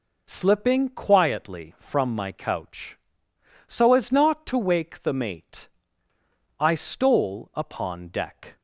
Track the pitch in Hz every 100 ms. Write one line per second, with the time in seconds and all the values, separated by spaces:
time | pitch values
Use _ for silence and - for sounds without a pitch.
0 | _ _ - - 185 202 254 254 262 -
1 | - 196 160 107 - 90 80 _ - 143
2 | 127 110 95 - - 87 - - - -
3 | _ _ _ _ _ _ _ - 240 254
4 | - 277 302 302 - 254 185 175 160 -
5 | 156 135 113 85 _ - - _ _ _
6 | _ _ _ _ _ _ 156 165 - -
7 | 269 220 101 101 - - - - 98 87
8 | 87 101 80 _ - _